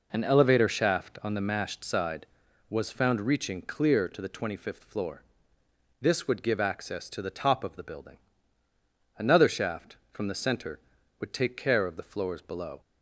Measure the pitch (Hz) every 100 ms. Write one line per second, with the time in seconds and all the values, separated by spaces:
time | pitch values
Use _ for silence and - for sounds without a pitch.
0 | _ 107 107 139 131 127 110 - 107 92
1 | - - 107 104 101 107 98 - - 104
2 | 85 80 - _ _ _ _ 107 104 -
3 | 127 117 107 143 - 92 - - 151 127
4 | 90 - 95 - 113 101 - - - 107
5 | 87 71 _ _ _ _ _ _ _ _
6 | 139 170 - 110 113 104 101 - - 90
7 | - - 95 - 139 131 92 - - 76
8 | 65 65 _ _ _ _ _ _ _ _
9 | _ - 110 170 135 - 95 82 - -
10 | _ - 101 92 131 117 - 76 _ _
11 | _ _ 104 - 127 127 139 117 92 82
12 | - 101 92 85 - 87 82 69 _ _